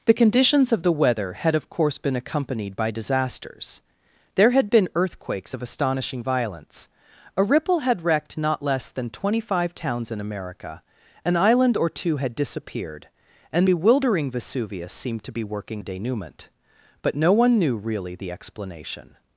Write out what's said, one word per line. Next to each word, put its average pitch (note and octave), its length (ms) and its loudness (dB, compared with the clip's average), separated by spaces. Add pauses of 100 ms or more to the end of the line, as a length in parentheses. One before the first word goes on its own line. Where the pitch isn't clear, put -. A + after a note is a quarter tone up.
The A3+ 100 8
conditions B3+ 560 4
of F#3+ 100 0
the F3 100 2
weather A#2 420 2
had D#3+ 200 0
of D#3 160 -2
course D3+ 300 0
been C3+ 160 -2
accompanied A#2+ 600 -4
by A2 140 -2
disasters; - 920 -6 (520)
there G#3 160 6
had B3 180 2
been G3+ 280 4
earthquakes - 580 -4
of A#2 100 -6
astonishing C3 640 -4
violence, A2+ 640 -4 (480)
a G3 80 2
ripple D4+ 380 2
had A#3+ 200 0
wrecked D#3+ 360 0
not D#3 260 0
less C#3 280 -2
than B2 180 -4
twenty G#3+ 320 -2
five F3 340 -2
towns A#2+ 340 -4
in G#2+ 120 -4
America; F#2 600 -8 (440)
an F3 100 2
island A#3 400 4
or E3 140 2
two - 260 -2
had C3 180 -2
disappeared, G2+ 760 -6 (420)
and F#3 160 4
bewildering F#3+ 640 4
Vesuvius G#2 640 -6
seemed A2+ 320 -6
to - 80 -10
be A2+ 140 -4
working G#2 360 -8
a G2+ 60 -10
denouement. F#2+ 640 -6 (540)
But C#3+ 100 0
no D#3+ 180 2
one A#3 280 4
knew C3+ 180 2
really G2 380 -4
the F#2 160 -8
explanation. E2 840 -12 (180)